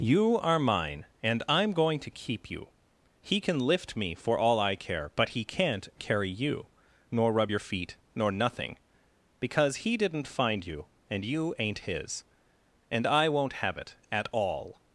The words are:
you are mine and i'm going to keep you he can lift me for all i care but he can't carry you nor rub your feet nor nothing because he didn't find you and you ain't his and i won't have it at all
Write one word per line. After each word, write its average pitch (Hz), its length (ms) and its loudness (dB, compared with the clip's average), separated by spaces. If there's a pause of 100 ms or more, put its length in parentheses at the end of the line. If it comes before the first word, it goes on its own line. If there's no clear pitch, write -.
you 208 380 4
are 165 180 2
mine 85 480 0 (160)
and 113 260 0
i'm 196 260 2
going 160 260 2
to - 100 -10
keep - 400 -6
you - 200 -10 (520)
he 202 180 0
can 175 200 0
lift 143 360 2
me 90 200 -2
for 117 200 0
all 117 240 4
i 101 160 2
care 80 400 -6
but 113 140 2
he 113 160 -4
can't 123 460 -2 (100)
carry 101 320 0
you 127 360 -4 (440)
nor 113 220 2
rub 107 180 2
your 104 120 0
feet - 360 -6 (180)
nor 107 160 2
nothing - 460 -2 (640)
because 139 360 2
he 226 200 0
didn't 160 320 -2
find 107 380 0
you 76 220 -10 (200)
and 98 160 -2
you 160 340 -2
ain't 107 300 -4
his - 360 -6 (680)
and 117 160 0
i 151 240 4
won't 143 340 -2
have 90 140 -2
it - 180 -14 (160)
at 107 200 -2
all 90 500 -4 (120)